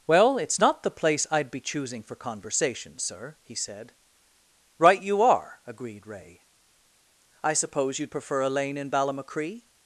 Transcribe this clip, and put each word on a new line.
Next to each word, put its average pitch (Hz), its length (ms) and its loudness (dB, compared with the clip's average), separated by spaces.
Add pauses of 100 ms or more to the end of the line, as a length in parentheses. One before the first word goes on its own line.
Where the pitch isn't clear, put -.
"Well, 220 300 6
it's 160 220 -4
not 254 240 2
the 190 80 -2
place 156 380 0
I'd 151 220 0
be 135 100 -8
choosing 127 420 -8
for - 120 -12
conversation, 107 840 -6
sir," 117 440 -10
he 117 120 -18
said. 110 380 -10 (840)
"Right 180 240 8
you 202 200 0
are," 208 460 2
agreed 110 400 -14
Ray. 87 340 -16 (1000)
"I 156 100 0
suppose 139 460 -2
you'd 147 120 -6
prefer 139 300 -4
a 135 80 0
lane 139 280 -2
in 139 120 -8
Ballamacree?" 139 760 -4 (200)